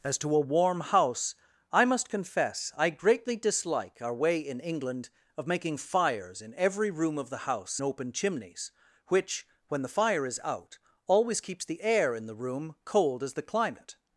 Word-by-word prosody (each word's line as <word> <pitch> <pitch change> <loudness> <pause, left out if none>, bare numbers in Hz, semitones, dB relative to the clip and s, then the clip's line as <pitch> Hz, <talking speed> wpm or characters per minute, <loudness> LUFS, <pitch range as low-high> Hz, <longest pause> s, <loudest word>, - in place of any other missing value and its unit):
As 140 -1 +1
to 150 0 +1
a 150 -2 +4
warm 175 +4 +3
house, - - +3 0.4
I 240 - +8
must 250 -1 +2
confess 200 -6 -2
I 155 +2 +4
greatly 230 +8 +2
dislike 205 - -1
our 120 0 -3
way 160 +7 +2
in 140 -5 -7
England 130 -6 -5 0.3
of 155 - -7
making 170 -3 -1
fires 130 - 0
in 110 +1 -15
every 195 +3 +1
room 160 -4 -1
of 140 -4 -6
the - - -7
house - - -3
open 135 -2 -4
chimneys, 175 - -3 0.4
which, 190 +1 +1 0.2
when 145 -3 -2
the 130 - -7
fire 210 -9 +3
is 125 - -4
out, - - -6 0.3
always 215 +3 +5
keeps 185 -2 -7
the 160 +1 -7
air 215 - +3
in 110 -1 -8
the 110 -1 -11
room 135 +6 -6
cold 140 -11 +2
as 135 -1 -5
the 150 - -4
climate. 225 +6 -3
160 Hz, 180 wpm, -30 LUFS, 135-195 Hz, 0.4 s, I